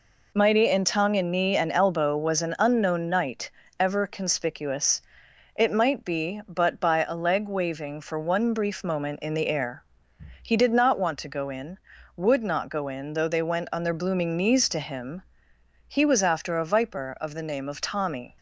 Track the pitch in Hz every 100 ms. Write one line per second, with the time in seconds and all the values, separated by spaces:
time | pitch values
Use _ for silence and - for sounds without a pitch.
0 | _ _ _ 202 208 214 220 190 190 208
1 | 208 208 175 180 190 196 165 165 196 165
2 | 147 147 156 160 165 - 226 240 196 175
3 | 170 180 143 - - - - _ 190 202
4 | 202 - 185 - 165 - 147 135 - -
5 | _ - - _ _ - 214 208 247 285
6 | - 165 160 208 - 175 175 - 170 160
7 | - 170 170 196 208 190 175 156 143 151
8 | - 156 160 190 233 220 208 196 180 156
9 | 147 147 156 156 156 147 123 131 _ _
10 | _ _ - - - 226 240 233 247 202
11 | 175 - 143 143 139 131 143 185 _ -
12 | - - 190 262 214 156 - 156 143 135
13 | 143 156 160 165 165 170 170 170 170 165
14 | 180 185 170 165 202 262 - 156 139 131
15 | 123 180 - _ _ _ _ _ _ 277
16 | 294 240 185 160 - 165 160 208 233 147
17 | 131 - 156 156 156 143 135 143 - 208
18 | 190 135 123 _